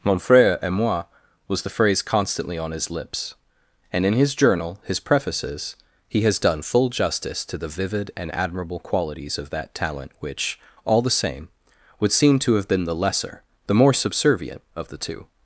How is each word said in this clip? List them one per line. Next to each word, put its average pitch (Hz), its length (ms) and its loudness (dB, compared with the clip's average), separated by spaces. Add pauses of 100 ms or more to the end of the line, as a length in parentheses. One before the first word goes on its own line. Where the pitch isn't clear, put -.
Mon 98 140 2
frère 113 460 6
et 90 80 -2
moi 95 320 0 (440)
was 95 140 -2
the - 80 -8
phrase 104 320 2
constantly - 560 -2
on 80 140 -4
his 80 180 -6
lips, - 460 -8 (580)
and 90 100 2
in 98 100 4
his 139 200 2
journal, 87 500 2
his - 160 -4
prefaces, - 760 -2 (320)
he 107 140 0
has 107 180 2
done 80 240 0
full 127 260 2
justice - 560 -4
to - 120 -8
the 80 100 -6
vivid 95 500 -4
and 90 160 -8
admirable 87 460 -4
qualities 73 580 -4
of 71 140 -8
that 78 240 -8
talent 73 420 -6
which, - 420 -8 (260)
all 113 180 4
the 127 80 0
same, 69 380 -4 (500)
would 104 120 2
seem 143 280 6
to 123 160 2
have 101 120 0
been 95 180 2
the 82 100 -2
lesser, - 480 -4 (240)
the 101 80 2
more 135 180 8
subservient, 101 680 0 (140)
of 80 120 -8
the - 100 -14
two. - 300 -10 (180)